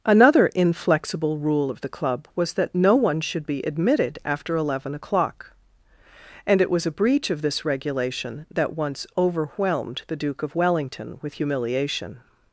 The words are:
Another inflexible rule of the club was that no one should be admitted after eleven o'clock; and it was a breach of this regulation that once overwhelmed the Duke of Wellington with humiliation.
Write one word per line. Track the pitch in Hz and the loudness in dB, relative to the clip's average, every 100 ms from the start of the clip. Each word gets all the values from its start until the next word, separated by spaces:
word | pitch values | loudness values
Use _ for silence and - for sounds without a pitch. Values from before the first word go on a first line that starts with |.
Another | - 214 254 294 185 | 6 8 8 8 4
inflexible | - 180 170 - 156 - 160 156 151 | 4 2 2 0 0 0 -4 -2 -2
rule | 147 151 139 | 0 0 0
of | 107 | -4
the | 139 | -10
club | - 143 127 - | -4 -2 -2 -6
was | - 170 | -4 -4
that | - 170 | -2 -2
no | 180 185 | 2 4
one | 254 214 156 | 4 2 -2
should | - 165 | -4 -6
be | 147 143 | -4 -4
admitted | - 147 190 294 131 - | -4 -2 0 2 0 -4
after | - 147 - | -6 -6 -2
eleven | 165 151 135 135 | -2 -2 -4 -6
o'clock; | 147 - 196 143 - - _ _ _ _ _ - - - - - | -10 -2 0 0 -4 -20 _ _ _ _ _ -20 -20 -20 -12 0
and | 190 | 2
it | 185 | 4
was | 175 | 0
a | 165 | -2
breach | 151 220 277 - | 0 2 2 0
of | 151 | -4
this | 151 - | -2 -2
regulation | 156 139 147 135 127 - 123 123 156 | -4 -2 -2 -2 -2 -4 -8 -10 -8
that | - 147 160 | -2 -2 -2
once | 147 139 - - | -4 -6 -6 0
overwhelmed | 180 170 151 - 190 151 113 127 - | 0 0 -4 -2 -2 -2 -4 -10 -10
the | |
Duke | 151 151 135 | -4 -4 -4
of | 147 | -4
Wellington | 165 180 170 135 - 117 131 | 0 2 2 -2 -8 -12 -10
with | 151 | -12
humiliation. | - 147 139 120 127 143 - 87 120 _ _ _ | -4 -2 -2 -2 -2 -2 -6 -10 -14 _ _ _